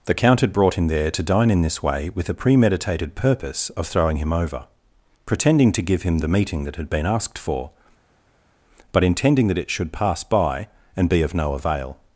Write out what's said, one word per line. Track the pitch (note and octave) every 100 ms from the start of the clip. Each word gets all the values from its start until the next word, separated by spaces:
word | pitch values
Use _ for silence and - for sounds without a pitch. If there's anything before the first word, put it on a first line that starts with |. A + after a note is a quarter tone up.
The | -
count | F2 A#2+ B2+
had | G#2
brought | G2 F#2+
him | F#2+ E2
there | D#2 D#2
to | -
dine | E2 G2 A#2
in | F#2
this | D#2+ -
way | D#2 C#2+ D#2+
with | F2+ E2+
a |
premeditated | E2 B2+ C3+ A2+ F#2 - E2 D#2
purpose | - C3 C3 C#2+ - -
of | -
throwing | E2 F#2+ D#2+ D2+
him | D2+
over, | E2+ E2 C2 - _ _ _ _ _ -
pretending | A2 D3 D#3 A#2+
to | -
give | F2 F2+
him | F2+ E2
the | D#2
meeting | G2 G2+ D#2
that | C#2+ C#2+
had | D2
been | D#2
asked | E2 A2+ - -
for, | - C2+ C2 _ _ _ _ _ _ _ _ _ _ - _
but | F2+
intending | F2+ F2 C3+ C#3 A2
that | F2
it | D#2+
should | - E2
pass | - G#2 D#2
by | - G#2+ D#2 C2+ G#2+ _ _ -
and | F2
be | F2
of | D2+
no | F2 D2+
avail. | C#2 E2 D2 C2 C2+ _